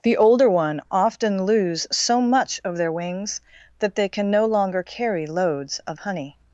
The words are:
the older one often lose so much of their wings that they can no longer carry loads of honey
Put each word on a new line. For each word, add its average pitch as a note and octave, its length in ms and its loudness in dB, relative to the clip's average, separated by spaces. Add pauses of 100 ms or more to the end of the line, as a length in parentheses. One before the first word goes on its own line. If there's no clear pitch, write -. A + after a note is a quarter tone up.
the A#3 140 2
older A#3+ 320 6
one D#3 400 0
often G3 560 0
lose F#3 460 0
so A#3+ 300 0
much B3 420 0
of F3 140 -4
their E3 140 0
wings F3+ 500 -8 (380)
that G#3 160 -2
they G3+ 120 0
can G3+ 220 -2
no G#3 160 4
longer G3 360 0
carry G3 440 -4
loads D#3 600 -4
of D#3 140 -10
honey E3+ 380 -8 (160)